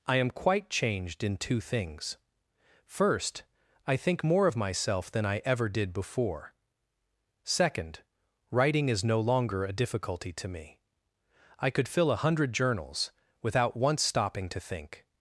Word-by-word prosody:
I 130 - +4
am 125 -1 +3
quite 190 - +1
changed 95 -8 -1
in 100 -2 -1
two 120 +4 -1
things. 95 -11 -4 0.7
First: - - 0 0.4
I 135 - +2
think 175 +3 0
more 180 +5 +5
of 175 - +4
myself 95 -2 -1
than 110 -2 -1
I 100 +1 -1
ever 125 -4 +2
did 100 -3 -2
before. 100 +2 -4 0.9
Second: 80 0 0 0.5
writing 140 +3 +4
is 110 -6 +1
no 110 -1 +3
longer 110 -4 +1
a 100 - -6
difficulty 95 -6 -3
to 105 - -7
me. 80 -5 -12 0.8
I 130 +1 +2
could 130 -1 0
fill 170 -4 +3
a - - +1
hundred 155 -5 +2
journals, 125 -3 0 0.3
without 120 +1 +2
once 140 +5 +3
stopping 100 -2 0
to 95 - -6
think. 80 -4 -11
115 Hz, 150 wpm, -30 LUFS, 95-130 Hz, 0.9 s, more